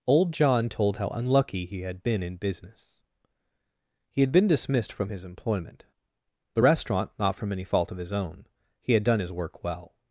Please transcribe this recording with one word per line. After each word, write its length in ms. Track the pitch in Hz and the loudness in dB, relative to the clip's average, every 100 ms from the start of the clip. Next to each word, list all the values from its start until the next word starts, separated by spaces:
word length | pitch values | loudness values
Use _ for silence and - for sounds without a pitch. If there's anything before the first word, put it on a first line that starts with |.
| - | 4
Old 260 | 147 180 | 2 2
John 340 | - 147 123 117 | 2 2 4 0
told 300 | - 104 98 | 0 0 0
how 120 | 101 | -4
unlucky 560 | - 123 135 - 95 | -4 2 2 2 -4
he 160 | 90 98 | -6 -6
had 220 | 92 92 | -6 -4
been 200 | 120 107 | -2 -2
in 140 | 90 90 | -2 -4
business. 640 | 101 92 92 - - _ _ _ _ _ _ _ _ _ _ _ _ | -4 -4 -10 -20 -20 _ _ _ _ _ _ _ _ _ _ _ _
He 120 | - | 0
had 100 | 135 | 2
been 160 | 165 208 | 4 4
dismissed 440 | 156 - 135 - | 0 0 -2 -2
from 180 | - 107 | -6 -6
his 160 | 98 | -6
employment 600 | 90 90 113 101 80 - _ _ _ _ _ _ _ | -10 -8 -4 -2 -4 -16 _ _ _ _ _ _ _
the 80 | - | 4
restaurant, 500 | 127 160 - 98 101 - | 4 4 0 -2 -2 -2
not 160 | 101 | -2
from 160 | - 101 | 0 -4
any 140 | 95 | -6
fault 260 | 92 95 87 | 0 0 0
of 60 | 90 | -6
his 160 | 87 | -4
own, 340 | 101 90 82 - _ _ _ | -4 -4 -10 -20 _ _ _
he 120 | - | 0
had 100 | 113 | 2
done 160 | 104 113 | 2 0
his 140 | 87 | -2
work 300 | 87 85 - | -6 -8 -6
well. 340 | 87 85 87 _ _ | -6 -6 -12 _ _